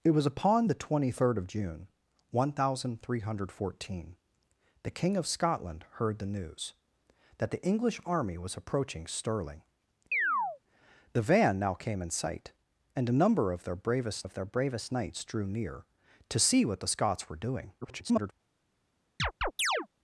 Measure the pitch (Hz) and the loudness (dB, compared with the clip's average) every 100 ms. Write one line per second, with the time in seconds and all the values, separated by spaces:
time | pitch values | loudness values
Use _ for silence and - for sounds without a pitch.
0 | 165 151 143 - 190 226 233 143 - 151 | 6 6 4 2 4 6 4 0 0 2
1 | 131 - 123 110 92 107 92 80 95 _ | 2 4 4 4 -2 -4 -4 -6 -14 _
2 | _ _ _ 120 139 143 135 131 127 113 | _ _ _ 2 2 2 0 0 -4 -6
3 | - 120 104 107 95 - 95 - - 90 | -4 -2 -2 -4 -4 -4 -6 -6 -8 -8
4 | 80 87 _ _ _ _ _ _ 110 - | -8 -18 _ _ _ _ _ _ -10 -2
5 | 175 196 151 - 170 160 87 80 - - | 0 0 -2 0 0 0 -4 -10 -14 -2
6 | 113 107 98 101 80 - - _ _ _ | -2 -2 -4 -4 -6 -10 -12 _ _ _
7 | _ _ _ - 110 - 175 214 240 - | _ _ _ -4 -4 0 2 2 2 -2
8 | - 170 110 85 92 - - 143 135 - | 0 0 0 -4 -6 -8 -2 0 0 -6
9 | 82 - - 110 76 76 _ _ _ _ | -8 -6 -2 -2 -4 -10 _ _ _ _
10 | _ - 1077 1077 831 571 _ _ - - | _ -2 0 0 -2 -6 _ _ -20 -20
11 | _ - 107 196 170 95 101 90 - 101 | _ -2 4 6 6 4 0 -2 -4 -4
12 | 87 - 80 82 - _ _ _ _ - | -4 -4 -4 -6 -12 _ _ _ _ -2
13 | 120 127 196 202 101 87 - 90 113 127 | 2 4 6 4 2 0 -4 -4 0 0
14 | 117 - 95 - 98 123 135 117 - 127 | 0 -6 -8 -8 -4 -2 0 -2 -2 -2
15 | 90 - - 113 98 107 92 67 - _ | -2 -6 -6 -4 -2 -2 -4 -8 -16 _
16 | _ - _ - - 262 160 92 92 - | _ -20 _ 2 4 4 4 0 -4 0
17 | 107 90 - 80 117 123 95 _ - - | 0 0 -6 -6 -4 -4 -8 _ -12 -10
18 | - 233 143 _ _ _ _ _ _ _ | 0 0 0 _ _ _ _ _ _ _
19 | _ _ - _ - - - - - _ | _ _ -6 _ -4 -2 -2 -2 -4 _